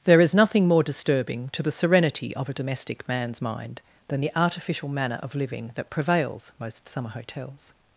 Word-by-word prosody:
There 170 -2 +9
is 175 -1 +6
nothing 215 -1 +6
more 165 -2 +6
disturbing 135 -4 0
to 135 - -3
the 155 - -1
serenity 170 -2 +3
of 135 +1 -6
a 135 - -6
domestic 135 -1 -5
man's 120 -1 -3
mind 115 -2 -7 0.3
than 140 -1 -3
the 150 +2 -1
artificial 170 -2 -1
manner 135 -4 -3
of 135 - -10
living 130 -4 -6
that - - -8
prevails 165 0 -1
most 115 -1 -9
summer 125 -5 -5
hotels. 130 +4 -12
140 Hz, 180 wpm, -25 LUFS, 125-165 Hz, 0.3 s, There